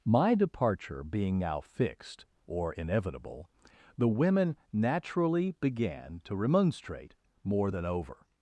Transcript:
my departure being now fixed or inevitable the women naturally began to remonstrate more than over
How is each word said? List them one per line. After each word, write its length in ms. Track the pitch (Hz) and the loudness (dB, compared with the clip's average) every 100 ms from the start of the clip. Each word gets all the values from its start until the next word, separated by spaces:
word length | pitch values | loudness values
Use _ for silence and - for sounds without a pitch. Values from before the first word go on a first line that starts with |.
my 280 | - 117 190 | 4 4 4
departure 680 | 226 196 - 120 92 - 67 | 4 2 2 0 0 -6 -12
being 340 | 78 104 95 95 | -6 -2 0 0
now 240 | 85 73 | 0 -4
fixed 640 | - - 113 - - - - _ - | -6 -2 -2 -2 -18 -20 -20 _ -8
or 260 | 87 85 | -4 -4
inevitable 760 | - 82 107 92 71 - 76 - _ - - - - | -4 -2 -2 -2 -8 -12 -14 -16 _ -20 -20 -18 0
the 100 | 117 | 0
women 480 | 110 170 196 175 147 _ | 2 2 4 2 -2 _
naturally 800 | 107 117 165 - 180 165 170 185 - | 0 0 0 -2 0 2 2 -2 -2
began 640 | 139 117 110 67 64 85 | -2 0 -4 -4 -12 -14
to 120 | - 98 | -8 -2
remonstrate 800 | 113 180 185 - - 71 64 _ _ _ | 4 6 4 2 -10 -12 -12 _ _ _
more 260 | 95 101 101 | -2 0 0
than 160 | 92 | 0
over 440 | 87 87 82 - _ _ | -2 -2 -4 -14 _ _